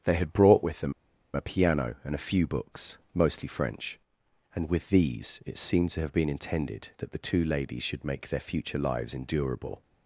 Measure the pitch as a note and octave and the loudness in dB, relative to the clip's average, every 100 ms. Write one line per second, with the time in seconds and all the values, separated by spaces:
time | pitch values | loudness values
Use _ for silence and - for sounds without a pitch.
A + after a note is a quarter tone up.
0 | - E2+ E2 - G2 G2+ E2 - C#2+ - | 2 0 0 8 10 10 6 -4 -6 -6
1 | _ _ _ C#2 - F#2 F2+ D2+ A#1+ A1+ | _ _ _ -8 -4 2 2 2 -2 -8
2 | C#2 D2 - F#2+ D#2 C#2+ - - - - | -8 -8 -2 0 0 -2 -6 -10 -10 -10
3 | _ F2 D#2+ - C2+ - C2 G#1 - - | _ 0 0 0 -8 -4 -6 -6 -12 -14
4 | _ _ _ _ _ E2+ D#2 E2+ - F#2+ | _ _ _ _ _ -8 -2 -2 4 4
5 | D2+ A1 - - - - - F2 F2 - | 4 -2 -6 -6 -6 2 4 4 2 -2
6 | D#2+ E2 D#2 C#2+ - E2 C#2 G#1 - - | -2 0 0 -2 -4 -4 -4 -8 -14 -12
7 | - - - F2+ E2 D2 C2+ B1 - C2+ | -10 -8 -2 0 0 -2 -4 -6 -6 -6
8 | C#2+ C#2 - C#2 - D#2+ - D2 C#2 A#1+ | -6 -8 -6 -8 -4 -6 -4 -4 -2 -2
9 | A#1 C2 C2 D2+ C2+ B1 - G1+ _ _ | -6 -8 -4 -2 -2 -4 -8 -12 _ _